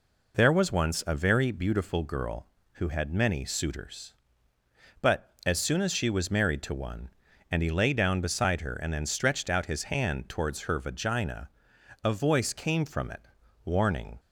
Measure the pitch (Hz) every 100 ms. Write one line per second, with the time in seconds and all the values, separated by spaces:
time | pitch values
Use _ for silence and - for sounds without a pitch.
0 | _ _ _ 110 123 170 190 90 80 82
1 | - 76 92 113 135 95 92 104 90 87
2 | 78 71 58 57 - _ _ - 82 78
3 | 76 90 117 76 67 - 78 - - -
4 | - _ _ _ _ _ _ _ - -
5 | 131 104 - _ - 87 - 160 196 -
6 | 120 98 87 104 101 73 - 69 62 57
7 | 62 _ _ _ _ 85 82 82 120 127
8 | 92 92 87 - 95 85 71 - 80 78
9 | 76 - 131 139 - 90 85 78 - 139
10 | 113 69 - - 78 71 - 78 65 64
11 | 110 120 87 55 58 _ _ _ - -
12 | 110 104 143 151 110 - 160 160 151 -
13 | 62 53 - _ - _ - 87 107 73
14 | 52 55 _